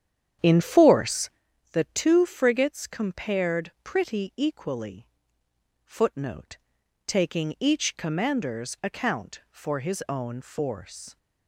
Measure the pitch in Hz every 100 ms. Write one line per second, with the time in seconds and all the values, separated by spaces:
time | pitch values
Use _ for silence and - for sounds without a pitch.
0 | _ _ _ _ 170 165 - - 311 127
1 | - - - _ _ _ _ 165 156 -
2 | 311 349 349 - 254 233 285 - - -
3 | 202 - - 196 175 170 165 _ - 381
4 | 359 214 190 - 294 - - 123 107 95
5 | - _ _ _ _ _ _ _ _ -
6 | - - 139 - - - _ _ _ _
7 | - 202 175 170 156 - 277 302 - -
8 | 165 156 254 269 135 113 123 - 196 -
9 | 247 135 85 - _ - 156 143 143 190
10 | - 139 120 120 - - 143 98 - -
11 | - _ _ _